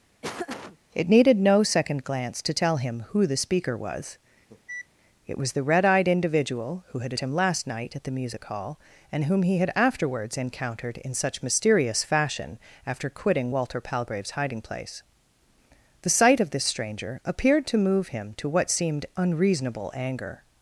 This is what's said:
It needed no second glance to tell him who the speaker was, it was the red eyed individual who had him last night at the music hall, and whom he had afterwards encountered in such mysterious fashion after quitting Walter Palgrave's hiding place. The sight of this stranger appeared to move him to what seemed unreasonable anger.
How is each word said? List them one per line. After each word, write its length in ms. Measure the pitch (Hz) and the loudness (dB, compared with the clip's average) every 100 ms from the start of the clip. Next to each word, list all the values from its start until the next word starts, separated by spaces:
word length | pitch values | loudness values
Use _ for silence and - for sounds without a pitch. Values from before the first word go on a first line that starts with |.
| _ _ - - 339 240 - - _ | _ _ -12 -8 -10 -10 -12 -20 _
It 160 | - 170 | -4 6
needed 300 | 226 254 220 | 8 8 8
no 240 | 196 202 | 6 6
second 400 | 208 170 - 143 | 4 2 0 -4
glance 400 | - 135 120 - | -2 -4 -4 -6
to 120 | - | -6
tell 240 | 151 170 156 | 0 0 0
him 260 | 123 117 110 | -2 -6 -4
who 180 | 208 185 | 0 2
the 100 | 135 | 0
speaker 400 | - 185 156 110 | 0 -2 -2 -6
was, 420 | 101 64 - - _ _ _ 107 - - - _ _ _ - | -6 -8 -10 -16 _ _ _ -20 -18 -18 -18 _ _ _ -10
it 120 | - | -4
was 160 | 131 | -2
the 100 | 143 | -2
red 220 | 135 170 190 | 2 4 6
eyed 200 | 190 180 | 4 4
individual 800 | 180 170 151 131 123 113 180 _ | 2 2 0 0 -4 -6 -10 _
who 100 | 127 | -8
had 160 | 123 123 | -6 -6
him 140 | 131 | -4
last 340 | 151 190 165 - | 0 0 0 -6
night 300 | 113 120 139 | -8 -8 -8
at 80 | |
the 80 | 139 | -6
music 320 | 131 127 110 | -6 -6 -8
hall, 340 | - 104 98 151 - - _ | -10 -8 -8 -12 -20 -20 _
and 140 | 143 | -2
whom 180 | 147 196 | 2 2
he 140 | 180 185 | 2 2
had 160 | 180 | 0
afterwards 640 | - 247 - 151 123 107 - | 2 2 2 -2 -2 -6 -6
encountered 600 | 127 - 123 110 123 117 | -6 -4 -6 -6 -8 -8
in 140 | 131 | -8
such 300 | 127 139 - | -4 -4 -4
mysterious 600 | 127 - 220 208 120 107 | -4 2 4 4 4 -2
fashion 540 | - 156 147 - 71 110 - - - | 0 0 0 -4 -10 -14 -18 -12 -8
after 220 | 127 135 | -6 -8
quitting 420 | - 208 156 123 | -2 0 0 0
Walter 320 | 135 123 123 | -2 -2 -6
Palgrave's 500 | - 127 120 104 101 | -4 -4 -4 -6 -6
hiding 300 | - 143 113 | -4 -4 -6
place. 420 | - 120 123 - _ _ _ _ _ _ _ _ _ _ | -8 -12 -10 -16 _ _ _ _ _ _ _ _ _ _
The 80 | 175 | 0
sight 300 | - 233 269 | 6 6 6
of 100 | 170 | 2
this 140 | 139 | -2
stranger 560 | - - 110 107 98 131 | -4 -4 -8 -8 -10 -8
appeared 400 | - - 254 302 269 | -8 0 4 4 2
to 120 | 226 | 0
move 300 | 190 196 185 | 2 2 0
him 260 | 113 104 104 | -8 -8 -6
to 120 | 147 | -2
what 200 | 170 - | 0 0
seemed 380 | - 170 147 - - | -2 -2 -2 -6 -2
unreasonable 760 | 180 160 196 165 127 113 98 | -2 2 2 2 -2 -4 -8
anger. 480 | - 127 127 95 - _ _ | -6 -6 -6 -8 -12 _ _